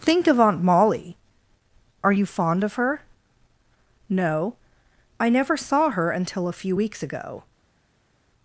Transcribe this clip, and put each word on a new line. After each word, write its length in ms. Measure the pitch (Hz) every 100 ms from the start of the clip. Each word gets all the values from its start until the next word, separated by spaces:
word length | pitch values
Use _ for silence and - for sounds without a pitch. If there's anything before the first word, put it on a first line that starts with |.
"Think 260 | - 349 339
of 120 | 247
Aunt 220 | 214 175
Molly!" 560 | 180 175 214 143 170 - _ _ _ _ _ _ _ _
"Are 120 | 190
you 120 | 196
fond 380 | 196 - 165 175
of 140 | 208 -
her?" 260 | 254 294 _ _ _ _ _ _ _ _ _ _ _
"No. 460 | 190 175 156 190 - _ _ _ _ _ _
I 80 | 233
never 300 | 247 269 311
saw 320 | - 277 311
her 220 | 185 165
until 360 | 180 180 202 175
a 120 | -
few 160 | 190
weeks 280 | 185 214 -
ago. 440 | 147 147 - 98 - _ _ _ _ _ _ _ _ _